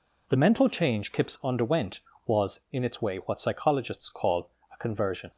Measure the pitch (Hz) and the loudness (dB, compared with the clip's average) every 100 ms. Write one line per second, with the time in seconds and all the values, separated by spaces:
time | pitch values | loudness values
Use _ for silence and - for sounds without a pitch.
0 | _ _ _ 131 165 233 269 - 156 107 | _ _ _ 4 6 6 4 4 0 0
1 | 101 - 143 - 135 123 117 160 98 - | -2 -2 -2 -2 -2 -2 0 0 -2 -8
2 | _ _ - 107 98 - _ 135 123 - | _ _ 0 2 2 -4 _ -4 -4 -2
3 | 110 95 - 101 - - 151 139 117 - | -4 -4 -6 -2 -2 0 0 0 -4 -8
4 | - - 101 87 - _ _ - 117 104 | -8 -2 0 0 -4 _ _ -8 -6 -2
5 | 101 90 - | -2 -4 -8